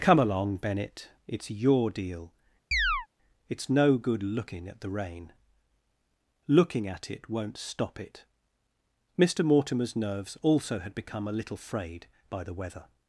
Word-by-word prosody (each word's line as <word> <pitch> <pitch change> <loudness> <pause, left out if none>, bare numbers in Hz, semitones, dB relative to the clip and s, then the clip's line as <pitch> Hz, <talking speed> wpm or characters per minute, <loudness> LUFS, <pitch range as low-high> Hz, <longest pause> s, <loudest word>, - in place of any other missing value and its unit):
"Come 180 -4 +9
along, 100 -6 +2
Bennett. 100 +1 -5 0.2
It's - - -7
your 120 +1 +4
deal. 90 -5 -8 1.2
It's - - -6
no 140 0 +7
good 115 -3 -1
looking 100 -4 -5
at 105 +2 -16
the 100 - -7
rain. 85 -4 -7 1.2
Looking 145 - +5
at 95 -4 -9
it - - -11
won't 110 -1 -4
stop - - -5
it." - - -14 0.9
Mister 180 0 +5
Mortimer's 135 -7 +3
nerves 100 -3 -4
also 145 -8 +3
had 100 +2 -11
become 105 -1 -7
a 105 +1 -3
little 110 - -6
frayed 85 0 -8 0.2
by - - -7
the - - -10
weather. 90 -1 -10
105 Hz, 140 wpm, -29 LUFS, 95-130 Hz, 1.2 s, Come